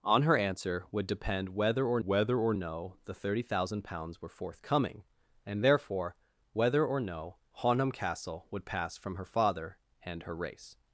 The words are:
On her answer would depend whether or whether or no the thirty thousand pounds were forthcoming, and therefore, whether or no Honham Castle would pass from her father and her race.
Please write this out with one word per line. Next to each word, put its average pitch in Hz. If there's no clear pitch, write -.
On 113
her 156
answer 95
would 104
depend 95
whether 110
or 120
whether 107
or 113
no 87
the 98
thirty 104
thousand 98
pounds 82
were 82
forthcoming, -
and 104
therefore, 98
whether 123
or 135
no 87
Honham 123
Castle 85
would 101
pass 85
from 95
her 92
father 92
and 85
her 85
race. -